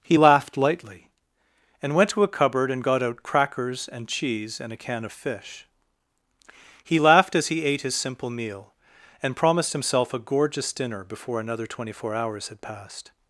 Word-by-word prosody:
He 165 Hz, -, +4 dB
laughed 145 Hz, -3 st, +7 dB
lightly 135 Hz, -, -2 dB, 0.7 s
and 140 Hz, +1 st, -3 dB
went 200 Hz, +4 st, +6 dB
to 210 Hz, -, +1 dB
a 200 Hz, -, +5 dB
cupboard 135 Hz, -6 st, +1 dB
and 130 Hz, -1 st, -4 dB
got 130 Hz, 0 st, +1 dB
out 120 Hz, -1 st, -4 dB
crackers 130 Hz, -3 st, -1 dB
and 115 Hz, -2 st, -12 dB
cheese 110 Hz, -2 st, -4 dB
and 115 Hz, -, -10 dB
a -, -, -11 dB
can 120 Hz, -2 st, -7 dB
of 105 Hz, -, -10 dB
fish. -, -, -9 dB, 1.2 s
He 165 Hz, -1 st, +2 dB
laughed 165 Hz, +4 st, +7 dB
as 155 Hz, -, +2 dB
he 160 Hz, -1 st, -2 dB
ate 140 Hz, 0 st, 0 dB
his 130 Hz, -2 st, -2 dB
simple 130 Hz, -1 st, -4 dB
meal, 110 Hz, -4 st, -9 dB, 0.5 s
and 135 Hz, -2 st, -3 dB
promised 165 Hz, 0 st, +2 dB
himself 130 Hz, -3 st, 0 dB
a 130 Hz, -, -3 dB
gorgeous 140 Hz, +3 st, -1 dB
dinner 115 Hz, -7 st, -7 dB
before 115 Hz, +5 st, -7 dB
another 115 Hz, 0 st, -6 dB
twenty 115 Hz, -1 st, -9 dB
four 110 Hz, +1 st, -8 dB
hours 110 Hz, -3 st, -5 dB
had 105 Hz, -1 st, -19 dB
passed. 100 Hz, -2 st, -14 dB
130 Hz, 180 wpm, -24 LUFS, 115-145 Hz, 1.2 s, laughed